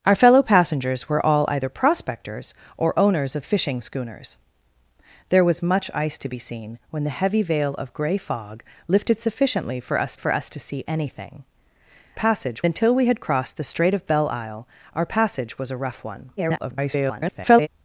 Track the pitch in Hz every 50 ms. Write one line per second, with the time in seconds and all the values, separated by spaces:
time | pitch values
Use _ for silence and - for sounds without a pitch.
0 | _ 202 202 - 247 247 247 269 269 - 214 180 175 - 156 139 123 127 131 127
1 | - - 151 147 - 156 151 147 147 - 147 139 131 131 _ - - 285 - -
2 | - - 117 - _ 110 107 123 - - - _ - - - - - 160 - -
3 | 196 208 196 156 139 131 - 151 - - 208 196 - 147 127 123 - - - 135
4 | 123 117 101 - - - - _ _ _ _ _ _ _ _ _ _ _ _ _
5 | _ _ - - _ _ 180 185 180 175 165 - 175 175 180 196 - - - 151
6 | 151 156 - - - 127 127 123 - - 120 113 110 107 117 - _ _ - 151
7 | 147 147 131 - 185 196 190 220 202 160 165 151 147 143 139 - - 123 _ -
8 | 151 151 185 196 - - 135 117 107 104 107 113 - - - - _ - 175 208
9 | - - 226 - - 226 - - 277 254 - 190 - 87 127 127 - - 147 -
10 | 123 123 - - - 156 - 143 - - - 143 - - 143 135 - - 160 160
11 | 151 135 _ - 98 98 92 - - _ _ _ _ _ _ _ _ _ - -
12 | _ _ _ - - 220 220 - - 127 117 - - 170 165 - 226 226 247 262
13 | 262 233 247 - - - 151 131 127 - - - 147 - - - 170 180 190 190
14 | - - 156 151 151 - 123 120 113 110 107 110 120 _ _ - - - _ 156
15 | 170 - - 220 226 208 - - 120 113 - - 135 123 131 123 135 127 - -
16 | - 110 98 - 127 127 - 202 175 165 160 - - 131 131 135 143 139 - 143
17 | 139 135 110 - - 180 _ - 92 - 233 233 151 - _ _